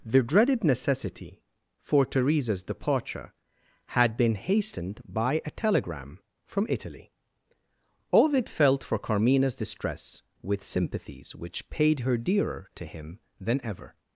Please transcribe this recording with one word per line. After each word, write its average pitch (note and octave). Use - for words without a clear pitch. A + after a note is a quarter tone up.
The B2
dreaded A3+
necessity A#2
for C#3
Teresa's B2+
departure -
had A#2+
been A#2
hastened G#2+
by A#2
a D3+
telegram F2+
from G#3
Italy: E2
Ovid C4+
felt C#3
for -
Carmina's B2
distress -
with G2
sympathies -
which -
paid D3+
her B2
dearer A#2
to E2+
him D#2+
than A2+
ever. -